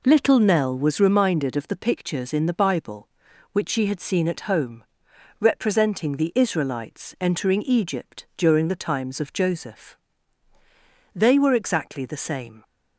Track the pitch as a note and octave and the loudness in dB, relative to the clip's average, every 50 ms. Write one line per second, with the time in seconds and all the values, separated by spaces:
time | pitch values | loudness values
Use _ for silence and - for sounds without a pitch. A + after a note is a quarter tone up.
0 | - B3+ D#4 C#4+ - - C4+ B3 G#3+ G3+ F3 D3+ C3+ C3 B2+ B2+ C#3 D3+ - - | 6 4 4 4 6 4 4 6 6 4 4 4 2 0 -2 0 0 0 2 4
1 | G3+ G3 G3+ G3+ G3 F#3+ F3+ D#3 C#3 C3 A#2 C#3+ - - F#3+ - - A#3 A#3+ - | 2 4 4 4 2 2 2 0 0 0 -2 -4 -4 -4 -8 -4 -2 -4 -4 -2
2 | - - - C3 B2 - - D3+ D#3+ E3 F3 - G3+ F#3+ F#3+ E3 _ - G#2 G#2 | -6 -8 -6 -6 -6 -4 -2 0 0 0 0 0 0 0 0 -2 _ -8 -14 -14
3 | - _ _ _ _ _ _ - _ _ _ G3+ G#3 - - A#3 G#3+ G3 G3+ - | -16 _ _ _ _ _ _ -20 _ _ _ -4 -4 -2 -2 -2 0 -2 -2 -6
4 | - - F#3+ F3 D#3+ E3 E3+ - - - G3 E3+ C3+ A#2+ A#2 A2+ _ _ _ _ | -6 -2 -2 0 0 0 -4 -6 -4 -2 -2 -2 -2 -4 -8 -16 _ _ _ _
5 | _ _ _ _ - - _ _ G#3 A3+ - _ - A3 F#3 A3 G#3+ G#3+ G3+ - | _ _ _ _ -20 -20 _ _ 0 0 0 _ -4 -2 0 2 0 0 0 -4
6 | - D3 C#3 C3+ D3+ - _ B3+ B3+ - - E3+ C#3+ C3+ B2 A#2 A2+ - _ - | -4 -6 -2 -2 -4 -2 _ 0 0 2 0 -2 -2 -2 -4 -6 -8 -12 _ -20
7 | - - - _ - F3+ F3+ - - F#3+ F#3+ G#3 - - B3+ A#3 G3 - - B2+ | -20 -20 -10 _ -2 -2 -2 0 0 0 0 0 0 0 0 0 0 -2 -6 -10
8 | - _ _ - - _ _ - F3+ E3 D#3 D#3 D#3+ D#3+ F#3 - - - D3+ C3+ | -10 _ _ -20 -20 _ _ 0 2 4 4 4 2 -2 -4 -6 -4 -4 -4 -4
9 | C3 C3 C3 - D3 - - - F#3 F#3 F3+ D#3+ - A#2+ G#2+ - - - - _ | -4 -6 -6 -6 -8 -6 -4 -2 -2 -2 -2 -4 -8 -16 -16 -18 -20 -20 -20 _
10 | _ _ _ _ _ _ _ _ _ _ _ _ _ _ _ _ _ _ _ _ | _ _ _ _ _ _ _ _ _ _ _ _ _ _ _ _ _ _ _ _
11 | _ _ _ F3 G#3+ A#3 C4+ C#4+ C#4 C#4 B3+ A3+ - - F3 D#3 - _ - D3 | _ _ _ 0 2 4 4 4 4 4 2 0 0 -2 -4 -4 -4 _ -8 -10
12 | C3 - D#3 - - - D#3 C3+ B2 A#2 G#2+ A2 _ _ _ _ _ _ _ | -8 -8 -8 -10 -6 -6 -6 -6 -8 -12 -16 -20 _ _ _ _ _ _ _